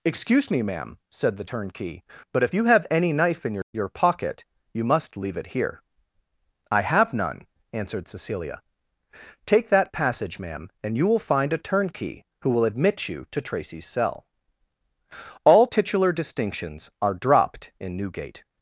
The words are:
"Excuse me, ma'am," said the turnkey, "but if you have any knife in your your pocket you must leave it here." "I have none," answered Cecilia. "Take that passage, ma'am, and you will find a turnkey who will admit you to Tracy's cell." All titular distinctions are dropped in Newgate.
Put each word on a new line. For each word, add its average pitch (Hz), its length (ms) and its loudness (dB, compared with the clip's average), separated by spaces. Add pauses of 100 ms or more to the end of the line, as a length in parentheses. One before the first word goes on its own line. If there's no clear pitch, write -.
"Excuse 240 460 0
me, 139 140 0
ma'am," 82 340 -6 (140)
said 110 260 -2
the 98 80 -10
turnkey, 95 600 -8 (280)
"but 127 80 2
if 123 140 2
you 220 140 2
have 226 240 6
any 165 240 2
knife 160 320 0
in 110 80 -2
your 95 180 -4
your 104 160 -2
pocket - 560 0 (300)
you 113 100 -2
must 147 320 0
leave 98 220 -4
it - 180 -10
here." - 260 -4 (880)
"I 104 120 4
have 190 320 2
none," 87 320 -4 (260)
answered 101 340 -6
Cecilia. 87 540 -8 (840)
"Take 233 240 4
that 196 240 4
passage, 117 440 -2
ma'am, 82 300 -10 (160)
and 110 140 -2
you 160 80 2
will 214 260 0
find 139 220 0
a 160 100 -8
turnkey 190 600 -4 (160)
who 135 80 0
will 117 160 4
admit 139 420 0
you 71 220 -8
to 147 100 -4
Tracy's - 460 -8
cell." - 400 -4 (1200)
All 202 200 10
titular 190 480 2
distinctions 104 760 -6 (100)
are 101 140 0
dropped 123 680 2
in 92 160 -8
Newgate. 87 480 -8 (180)